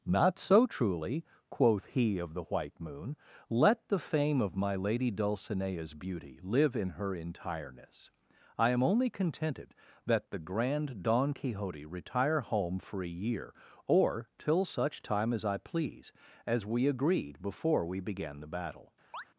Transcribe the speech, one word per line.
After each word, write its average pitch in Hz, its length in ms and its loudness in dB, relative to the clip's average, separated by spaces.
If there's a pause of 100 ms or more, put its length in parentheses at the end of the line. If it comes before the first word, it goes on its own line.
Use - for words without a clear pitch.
'Not 98 360 4
so, 214 260 6
truly,' 98 580 0 (260)
quoth 113 360 4
he 113 320 2
of 85 160 -4
the 87 100 -4
White 80 360 -4
Moon; 104 360 -8 (360)
'let 147 360 4
the 190 120 0
fame 147 420 0
of 92 140 0
my 98 200 0
Lady 110 360 0
Dulcinea's 95 800 -2
beauty 76 480 -8
live 120 340 2
in 95 160 0
her 98 220 -4
entireness; 82 960 -8 (480)
I 117 140 4
am 123 100 2
only 220 300 2
contented - 640 -2 (320)
that 110 240 2
the 98 80 -4
grand 120 640 -2
Don 127 320 2
Quixote 98 500 -4
retire 127 560 -2
home 95 380 -2
for 95 240 -6
a 87 140 -4
year, 95 360 -4 (320)
or 123 420 2 (120)
till 175 260 2
such - 380 -2
time 110 300 2
as 107 120 -2
I 101 120 0
please, - 560 -6 (340)
as 113 180 0
we 120 220 2
agreed 127 520 0
before 101 460 0
we 92 140 -2
began 90 400 -4
the 78 80 -10
battle.' 85 440 -8 (460)